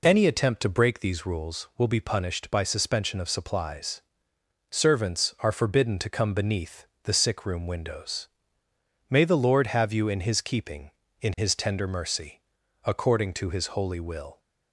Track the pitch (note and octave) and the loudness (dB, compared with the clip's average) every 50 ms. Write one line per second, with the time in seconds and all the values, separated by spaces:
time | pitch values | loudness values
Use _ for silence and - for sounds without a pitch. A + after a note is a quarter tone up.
0 | - E3 F#3+ G#3+ G#3 E3+ B2 - - C3 A2+ - - G#2 F2+ - A#2 B2 A#2 - | 6 6 6 8 6 4 4 4 2 0 0 2 -2 0 4 4 4 4 2 0
1 | - F#2+ F2+ E2+ - F#2+ F2 D#2+ D#2 E2 E2 - - _ _ - A#2+ A2+ A#2 A2 | -2 -2 -2 -2 -4 -4 -4 -4 -4 -6 -8 -10 -12 _ _ 0 0 2 2 -2
2 | - - - G2+ F2+ F2+ - - - - - G#2 F#2+ - - G#2 - - B2+ A2 | 0 0 -2 -2 0 -2 -6 -6 -6 -2 0 0 0 0 -2 -2 0 0 0 -2
3 | G2 - - F#2+ F2 - - - - - - F#2 E2 D#2 D2 D2+ - - - - | -2 -2 -4 -6 -6 -4 -6 -6 -4 -4 -4 -4 -4 -4 -8 -8 -8 -10 -10 -10
4 | _ _ _ _ _ _ _ _ _ _ _ _ _ _ - - - D#3 D3+ A#2+ | _ _ _ _ _ _ _ _ _ _ _ _ _ _ -4 2 4 4 4 4
5 | G#2+ F#2 E2+ - - - - _ - A2 - - A#2+ G#2 F#2 C#3 C3+ A#2 G#2 F2+ | 0 -2 0 -2 -2 -2 -2 _ 0 0 2 2 -2 2 4 2 2 4 0 -2
6 | - G#2 - - A2+ G#2+ G2 G2+ G2 G#2+ G#2+ F#2+ E2+ - - - - _ _ _ | -4 -6 -2 0 0 0 2 0 0 0 0 -2 -4 -8 -12 -20 -20 _ _ _
7 | _ - G2+ - - A#2+ G#2 - - G2+ F2+ E2+ E2+ F2 F2+ E2+ D#2+ - - - | _ -2 0 2 2 0 -2 -4 -4 -4 -4 -4 -2 -4 -6 -6 -6 -10 -12 -12
8 | - - - - - _ _ _ _ _ _ _ _ _ _ _ _ _ _ _ | -10 -10 -10 -10 -10 _ _ _ _ _ _ _ _ _ _ _ _ _ _ _
9 | _ _ C3 C#3 E3+ E3+ F3+ D3 A#2+ B2 C3 C#3 C3+ A2 - A#2 A2+ G2+ A2 A2 | _ _ 4 4 4 6 4 4 4 4 4 4 2 2 2 0 0 2 0 0
10 | G#2+ G#2+ G2+ G2 E2+ A#2 A2 - - - C3+ A2+ - - D2 D2 C#2+ D2+ _ _ | 0 0 0 -2 0 0 -2 -2 -2 -2 -4 -4 -4 -6 -12 -12 -14 -18 _ _
11 | _ _ _ _ - A2 F#2 - A2 G2 - - - G#2+ G2+ F#2+ G2+ F#2 F#2 F2+ | _ _ _ _ -4 -4 -2 0 0 -2 -2 -2 -2 -4 -2 -2 -4 -4 -4 -6
12 | E2 - - - D#2+ D2 - _ _ _ _ _ _ _ _ _ _ - G2+ - | -4 -6 -6 -8 -8 -12 -20 _ _ _ _ _ _ _ _ _ _ -4 -2 0
13 | - C3 A#2+ A2 G#2+ F#2+ F2+ - G#2 F2+ E2+ F#2+ E2+ - - G#2 G2 F#2 F2+ E2+ | 2 2 2 2 0 -2 -4 -4 -4 -4 -2 -4 -4 -4 -4 -4 -2 -2 -4 -6
14 | E2+ E2+ E2 D#2 C#2+ - - _ _ _ _ _ _ _ | -6 -8 -8 -8 -10 -12 -18 _ _ _ _ _ _ _